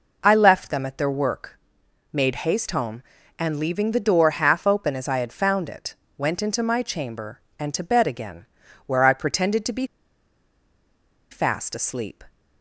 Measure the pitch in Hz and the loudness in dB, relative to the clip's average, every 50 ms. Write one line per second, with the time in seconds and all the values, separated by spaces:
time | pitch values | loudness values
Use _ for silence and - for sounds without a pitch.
0 | _ _ _ _ - 208 214 220 208 196 185 - - - - 135 135 135 - - | _ _ _ _ 2 4 6 8 8 8 6 6 0 -6 -6 -4 -4 -6 -4 -2
1 | 147 143 139 139 143 127 - - - - - _ _ _ _ _ _ _ _ _ | -2 -2 0 0 -2 -2 -2 -4 -10 -20 -20 _ _ _ _ _ _ _ _ _
2 | _ _ - 147 135 131 127 - - 160 180 226 - - - 151 123 110 110 123 | _ _ -2 0 0 0 0 -2 -2 -2 -2 -2 -2 -4 -4 -4 -4 -4 -8 -12
3 | _ _ _ _ _ _ _ - 165 160 156 147 156 160 175 185 208 220 214 240 | _ _ _ _ _ _ _ -6 -4 -4 -2 -2 -2 -4 -2 -2 -2 0 -2 0
4 | 202 220 185 170 160 156 151 - 156 147 156 170 - 202 202 202 - 156 135 131 | 2 2 4 4 4 4 2 2 2 2 2 4 2 0 0 2 0 -4 -4 -4
5 | 127 143 135 131 123 120 - - 196 196 196 196 175 123 - - _ - - _ | -4 -4 -2 -2 -4 -6 -4 -2 0 0 0 0 -4 -6 -10 -12 _ -16 -16 _
6 | _ _ _ - 139 151 175 - 208 214 208 240 226 226 233 247 240 - - 175 | _ _ _ -4 -4 -4 -2 -2 -4 -4 -4 -4 -2 -2 -2 -2 -4 -6 -6 -6
7 | 139 120 113 110 107 107 113 _ _ _ _ - 147 147 - - 175 - 240 240 | -6 -6 -8 -10 -10 -10 -12 _ _ _ _ -8 -6 -6 -6 -8 -4 2 2 2
8 | 226 156 120 - 113 101 85 85 - _ _ _ _ - - - _ - 131 127 | 2 2 -2 -6 -10 -10 -10 -14 -18 _ _ _ _ -20 -20 -20 _ -2 2 6
9 | 131 131 135 - - 143 - - 185 196 208 220 214 - 214 254 262 - _ _ | 6 6 6 4 -2 -4 0 0 0 0 0 0 -2 -2 -4 -4 -6 -6 _ _
10 | _ _ _ _ _ _ _ _ _ _ _ _ _ _ _ _ _ _ _ _ | _ _ _ _ _ _ _ _ _ _ _ _ _ _ _ _ _ _ _ _
11 | _ _ _ _ _ _ - - 165 131 107 - - - - 123 - - - 127 | _ _ _ _ _ _ -6 -4 -2 -2 -2 -4 -8 -10 -8 -8 -10 -8 -6 -8
12 | 110 98 - _ - - _ _ _ _ _ _ | -8 -8 -12 _ -20 -20 _ _ _ _ _ _